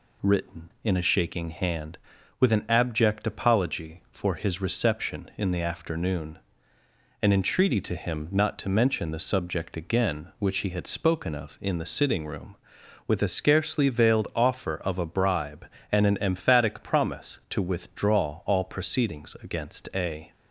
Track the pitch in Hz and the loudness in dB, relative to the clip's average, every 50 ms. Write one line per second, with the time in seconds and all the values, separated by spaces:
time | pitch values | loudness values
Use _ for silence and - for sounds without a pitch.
0 | _ _ _ _ - 98 101 92 - - - 85 82 - _ _ - 113 92 90 | _ _ _ _ 2 4 4 4 2 -6 -16 -16 -16 -16 _ _ 0 0 0 2
1 | 90 - - 95 87 82 - 85 85 82 80 - 92 90 85 80 78 80 80 - | 2 0 0 0 0 -2 -4 -6 -6 -6 -4 -2 -2 -2 -2 -4 -6 -10 -12 -16
2 | _ - - - - _ _ _ 131 117 110 104 - - 113 117 123 123 110 - | _ -20 -20 -20 -20 _ _ _ 4 4 4 2 4 4 4 4 4 2 2 2
3 | 113 107 104 - - 110 - - - 120 117 104 90 82 - - 80 78 80 85 | 2 2 2 0 -6 -6 -6 0 2 4 4 4 2 0 -4 -8 -8 -12 -14 -18
4 | _ _ _ - - 101 87 - - 101 87 87 95 90 - - - 113 107 - | _ _ _ -2 0 0 0 2 0 -2 0 0 -2 -2 0 2 2 0 0 0
5 | - - - 76 80 - - - 107 95 90 87 85 85 85 - - - 80 82 | -4 -6 -6 -8 -10 -12 -6 -2 -2 0 0 0 0 -2 -4 -6 -6 -6 -4 0
6 | 87 92 95 85 78 78 80 - _ _ _ _ _ _ _ _ _ _ _ _ | 0 0 0 0 -2 -6 -10 -14 _ _ _ _ _ _ _ _ _ _ _ _
7 | _ _ _ _ - 101 101 98 95 - - - 196 190 135 98 - - 87 80 | _ _ _ _ 2 4 4 4 2 0 2 2 2 2 2 0 0 -2 -6 -4
8 | - 87 80 78 76 85 98 98 104 101 - - - 98 95 107 120 135 - - | -4 -4 -4 -4 -4 -2 2 2 2 2 0 -4 -4 0 2 4 2 2 0 -2
9 | 90 80 78 80 - - - 95 90 87 - 85 80 - - 82 - - - 120 | -4 -4 -4 -4 -2 0 0 0 0 -2 -4 -6 -6 -4 -8 -10 -4 -2 0 0
10 | 120 90 76 76 80 - _ _ - 98 - - - 95 85 87 80 - - - | 0 0 -2 -4 -8 -14 _ _ -2 -2 0 -2 -4 -4 -4 -4 -4 -4 -8 0
11 | - 160 170 156 - 87 76 73 76 73 - _ - 98 90 85 78 - - - | 0 0 0 0 -4 -6 -6 -6 -8 -10 -14 _ -4 -2 -2 -2 -4 -4 0 0
12 | 147 139 117 85 76 76 76 76 - 110 98 _ _ _ - - - - - - | 0 0 0 -2 -4 -6 -8 -10 -10 -14 -18 _ _ _ -20 -20 -20 -20 -20 -14
13 | _ - 110 92 104 92 - - - 147 147 156 151 - - - 143 139 120 117 | _ -2 0 0 2 0 0 2 4 4 4 4 2 -2 -2 0 0 2 4 4
14 | 117 113 113 110 107 - - 117 120 127 123 - - - 78 - - 98 90 92 | 4 4 4 2 0 -2 0 2 2 2 2 0 -4 -6 -6 -2 -2 -2 -2 -2
15 | 87 80 - 95 95 98 92 85 73 73 73 82 - - - - - _ - 104 | -4 -2 0 0 2 2 2 0 -2 -6 -10 -16 -20 -20 -20 -20 -6 _ 2 4
16 | 104 101 101 - 104 98 92 - - - 127 123 117 107 - - - - - 151 | 4 4 2 2 0 -2 -2 0 2 4 4 4 4 0 -4 -6 -6 -2 0 0
17 | 131 92 71 - - - - - _ _ - 107 92 87 90 85 - - _ - | 0 0 -4 -8 -12 -16 -18 -18 _ _ -4 -2 0 0 -2 -4 -4 -12 _ -2
18 | - 104 107 101 82 73 76 - - - 101 95 92 - - 95 92 - - 127 | 0 2 2 2 2 0 -6 -6 -2 0 0 0 0 -2 -6 -6 -4 -2 0 0
19 | 120 98 82 76 73 - - - - 92 - 82 76 76 - - - - - 98 | 0 -2 -4 -8 -12 -14 -16 -14 -10 -6 -6 -6 -6 -6 -10 -12 -12 -6 -4 -4
20 | 90 85 78 78 78 - _ _ _ _ | -4 -4 -4 -8 -12 -16 _ _ _ _